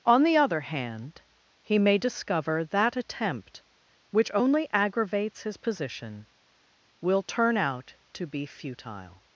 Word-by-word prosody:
On 240 +4 +7
the 320 0 +5
other 275 - +3
hand, 130 -2 -8 0.4
he 210 - +1
may 205 -1 +6
discover 165 -9 -2
that 210 +9 +2
attempt, 250 - -5 0.5
which 220 +1 +2
only 275 +9 +3
aggravates 205 0 0
his 215 -1 -6
position, 120 - -7 0.7
will 190 +3 +1
turn 230 +3 +1
out 135 -9 -2 0.2
to 180 - -7
be 145 -2 -7
futile." 105 - -13
195 Hz, 130 wpm, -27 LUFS, 140-225 Hz, 0.7 s, On